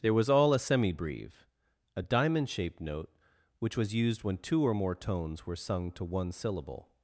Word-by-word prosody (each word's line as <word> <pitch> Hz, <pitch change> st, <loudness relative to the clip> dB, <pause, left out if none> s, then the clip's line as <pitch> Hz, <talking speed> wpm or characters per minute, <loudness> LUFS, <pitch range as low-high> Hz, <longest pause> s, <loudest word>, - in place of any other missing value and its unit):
There 110 Hz, -1 st, +4 dB
was 110 Hz, +2 st, +4 dB
all 145 Hz, +1 st, +8 dB
a -, -, +6 dB
semibreve, 115 Hz, -, -1 dB, 0.5 s
a -, -, -3 dB
diamond 145 Hz, +2 st, +2 dB
shaped 85 Hz, -4 st, -4 dB
note 80 Hz, 0 st, -8 dB, 0.5 s
which 115 Hz, -1 st, -3 dB
was 110 Hz, -3 st, -1 dB
used 115 Hz, -1 st, +1 dB
when 95 Hz, -2 st, -2 dB
two 155 Hz, -, +1 dB
or 115 Hz, -, +3 dB
more 95 Hz, -3 st, -1 dB
tones 85 Hz, -4 st, -5 dB
were 85 Hz, -, -5 dB
sung 90 Hz, 0 st, -4 dB
to 90 Hz, -, -9 dB
one 90 Hz, 0 st, -3 dB
syllable. 90 Hz, -, -6 dB
100 Hz, 190 wpm, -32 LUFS, 90-120 Hz, 0.5 s, all